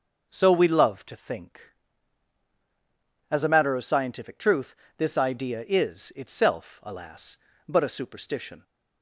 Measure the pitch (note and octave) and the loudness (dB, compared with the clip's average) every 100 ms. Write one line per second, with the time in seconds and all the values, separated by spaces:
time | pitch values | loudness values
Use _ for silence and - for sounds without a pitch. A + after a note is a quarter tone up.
0 | _ _ _ - F#3+ F3 F3 D#3+ B2+ F#2+ | _ _ _ 2 4 6 4 6 4 2
1 | - A#2 - A2+ E2+ - - _ _ _ | -16 -18 -10 -10 -12 -20 -20 _ _ _
2 | _ _ _ _ _ _ _ _ _ _ | _ _ _ _ _ _ _ _ _ _
3 | _ _ _ D3+ D3+ D#3+ C#3 C3 - C#3+ | _ _ _ -2 4 4 4 -2 0 0
4 | C3 A#2 - - G#3+ D#3+ B2+ - _ _ | -2 -8 -14 -2 0 0 -2 -18 _ _
5 | D#3 D#3 C3 B2+ C3 A2+ A#2 F#3+ B2 E2+ | 0 2 0 -2 -6 -6 -2 0 0 -4
6 | - - A#2+ F#2 G3+ E2 - - G#2 F#2 | -8 -6 -4 2 2 0 -12 -16 -12 -12
7 | E2+ D#2+ - - _ _ - D#3+ C#3+ - | -12 -8 -8 -8 _ _ -2 0 0 -4
8 | B2+ - - C3 - D#2+ _ _ _ _ | -8 -10 -8 -8 -8 -16 _ _ _ _